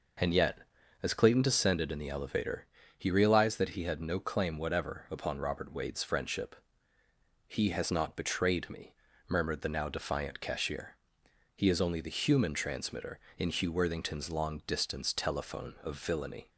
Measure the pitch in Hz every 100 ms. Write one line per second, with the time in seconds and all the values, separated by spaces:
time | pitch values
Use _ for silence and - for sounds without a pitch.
0 | _ - 90 87 82 - - _ _ _
1 | - - 113 123 131 - 98 87 78 76
2 | 69 71 71 - - - - - - _
3 | 98 92 104 107 110 - 92 87 85 78
4 | 80 92 - 110 90 78 80 85 82 78
5 | - 73 - 71 71 69 - 71 65 -
6 | - 76 64 - - - _ _ _ _
7 | _ _ _ _ _ - 104 85 82 85
8 | 80 - - - 90 87 - - - _
9 | _ _ - 87 80 76 80 76 76 69
10 | - 71 71 - - - - 76 - -
11 | _ _ _ _ _ - 98 87 87 85
12 | 80 - - 143 95 73 76 65 - -
13 | - - - - 87 - 90 82 87 82
14 | - 76 78 80 78 76 - 82 - 69
15 | - - - - - - 71 - 80 71
16 | - 80 69 - -